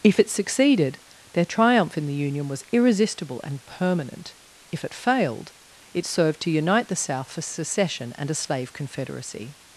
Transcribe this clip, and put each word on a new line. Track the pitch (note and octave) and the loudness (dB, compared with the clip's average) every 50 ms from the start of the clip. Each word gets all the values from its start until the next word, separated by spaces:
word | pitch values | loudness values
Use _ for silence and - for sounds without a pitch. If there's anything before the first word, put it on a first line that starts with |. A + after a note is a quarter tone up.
| - | 6
If | G#3+ F#3 | 6 6
it | - G3+ - | 6 2 2
succeeded, | - - F#3+ - - - C4+ C#4+ C#4 G3+ D3 C3 C#3 - - - - - - - - | 0 -4 -4 -2 2 4 4 6 6 4 2 0 -2 -8 -18 -20 -20 -20 -20 -4 0
their | F3 E3+ | 0 0
triumph | - - - A3+ A#3+ B3 A#3 F3 - - | 0 2 4 4 6 6 4 2 2 -2
in | D#3+ D3+ | -4 -4
the | C#3+ C#3+ | -2 -2
Union | C#3+ C#3+ C#3+ C#3 D3 C#3+ | -2 -2 -2 -2 -4 -4
was | C#3 C#3 C3+ - - | -6 -6 -8 -6 0
irresistible | - A#3+ A#3+ B3+ A3 F#3+ G#3+ G3+ - - F3+ C3+ B2+ A#2 - | 2 4 6 6 6 4 2 0 0 -8 -8 -8 -8 -8 -6
and | - C#3 C3+ - | -8 -8 -8 -10
permanent; | - - - F#3 F#3 F#3 F3 C#3 B2 - - E3+ - - - - - - - - - | -16 -6 -2 0 0 0 0 -2 -6 -10 -14 -16 -18 -20 -20 -20 -20 -20 -20 -12 -10
if | - - - | -10 -8 -8
it | - - | -8 -10
failed, | - - B3 B3+ C4 F#3+ C3+ A2+ - - - - - - - - - - - - | -2 0 0 2 2 2 0 -2 -6 -12 -16 -20 -20 -20 -20 -20 -20 -20 -6 -6
it | F3 E3+ | -6 -4
served | - - - E3 D#3 D#3 - | -2 0 2 2 2 2 0
to | - F3 | -2 0
unite | D#3 D#3 D#3 E3+ G3 A#3 B3 - | 0 2 2 4 2 2 2 0
the | F#3 | -4
South | - - - C#3 C3 C3 - | -4 -4 -4 -4 -6 -6 -8
for | - F3 | -10 -10
secession | D3+ - - - D#3+ - - - G3 E3 - - B2 A#2+ A#2+ | -10 -8 -8 -8 -6 -4 0 0 0 0 -2 -8 -8 -10 -6
and | - C#3+ C#3+ | -6 -4 -4
a | D#3 | -4
slave | - - - D3+ C3 B2+ - | -4 -2 -4 -4 -4 -4 -8
confederacy. | - - D3 C3+ - - C3 C3+ C#3 A#2+ B2+ - - - G#2 C3+ D3 - - - - | -8 -10 -10 -8 -6 -8 -8 -8 -8 -10 -10 -12 -12 -12 -12 -12 -16 -20 -20 -20 -20